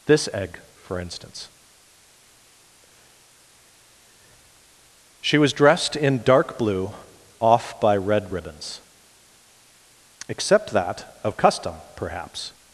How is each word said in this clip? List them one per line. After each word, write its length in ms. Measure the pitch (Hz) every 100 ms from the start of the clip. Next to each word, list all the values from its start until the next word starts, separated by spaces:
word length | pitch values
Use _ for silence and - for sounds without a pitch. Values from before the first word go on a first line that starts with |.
This 220 | - 151 -
egg 260 | 101 95 - - -
for 180 | - 90
instance. 500 | 87 - 78 - - _ _ _ _ _ _ _ _ _ _ _ _ _ _ _ - _ _ _ _ _ _ _ _ _ _ _ - - _ _ _ _ _ _ _ _
She 160 | - 151
was 160 | 143
dressed 420 | - 143 180 -
in 280 | 147 143 131
dark 340 | 117 131 123 -
blue 340 | 110 95 95 - - - - _
off 400 | 113 117 - -
by 160 | 110
red 380 | 101 95 107 95
ribbons. 500 | 90 80 76 - - - _ _ _ _ _ _ _ _ _ _ _ _ _ -
Except 440 | 110 - 214 214
that 460 | 104 90 95 - -
of 140 | 110 -
custom 380 | - - - 82 - -
perhaps. 580 | 87 90 80 - - - _